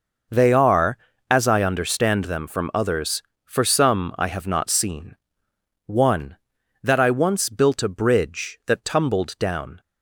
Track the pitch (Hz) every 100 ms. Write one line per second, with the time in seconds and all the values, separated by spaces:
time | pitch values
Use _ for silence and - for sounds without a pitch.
0 | _ _ _ 113 123 127 135 90 87 120
1 | _ _ _ 131 120 107 98 90 85 -
2 | 113 104 90 82 78 92 87 107 101 80
3 | 76 - _ _ _ - 120 - 139 101
4 | 90 - 90 92 95 85 - - 104 76
5 | 85 - _ _ _ _ _ _ - 104
6 | 131 90 71 - _ _ _ _ - 131
7 | 123 127 175 196 - 104 139 131 110 90
8 | 113 120 76 82 - - - 113 - 156
9 | 151 98 87 - 98 82 65 87 _ _